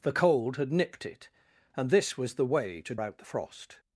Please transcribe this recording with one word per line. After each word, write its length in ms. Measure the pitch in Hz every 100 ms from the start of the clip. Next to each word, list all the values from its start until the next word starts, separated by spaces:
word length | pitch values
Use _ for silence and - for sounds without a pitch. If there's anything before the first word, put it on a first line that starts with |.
The 100 | 156
cold 460 | - 175 139 117 147
had 140 | 135
nipped 340 | 165 - -
it, 240 | - - - _ _ _ _ -
and 140 | 127
this 260 | 190 - -
was 160 | 127
the 120 | -
way 360 | 127 147 104 82
to 140 | - 113
out 180 | 107 -
the 60 |
frost. 580 | - 117 80 - - - _